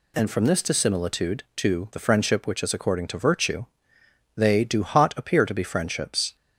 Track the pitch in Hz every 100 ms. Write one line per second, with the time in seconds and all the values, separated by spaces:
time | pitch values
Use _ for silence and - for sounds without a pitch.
0 | _ - 107 - 117 185 - 160 113 95
1 | 87 - 87 110 - - 107 87 98 -
2 | - 107 - 104 - 98 110 95 - 90
3 | 87 87 135 180 - - 120 _ _ _
4 | _ _ _ - 107 104 117 107 98 151
5 | 156 - - 170 107 98 90 95 85 -
6 | 71 - - _ _